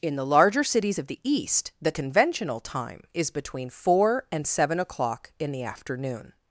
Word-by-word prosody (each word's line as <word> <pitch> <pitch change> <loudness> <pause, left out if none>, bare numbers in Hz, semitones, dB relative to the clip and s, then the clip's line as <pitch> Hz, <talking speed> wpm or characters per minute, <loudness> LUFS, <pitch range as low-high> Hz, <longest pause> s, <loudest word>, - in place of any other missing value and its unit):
In 160 -4 -3
the 135 -1 -4
larger 195 - +6
cities 205 - +1
of 155 -4 -5
the - - -9
East 285 +1 +1
the 160 0 +1
conventional 155 - +1
time - - -8
is 165 -4 -1
between 130 -3 -8
four 205 - +3
and 155 -2 -4
seven 165 +3 +2
o'clock 125 -9 -4
in 150 -2 -4
the 130 -2 -6
afternoon. 125 0 -8
155 Hz, 175 wpm, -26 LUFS, 135-195 Hz, -, larger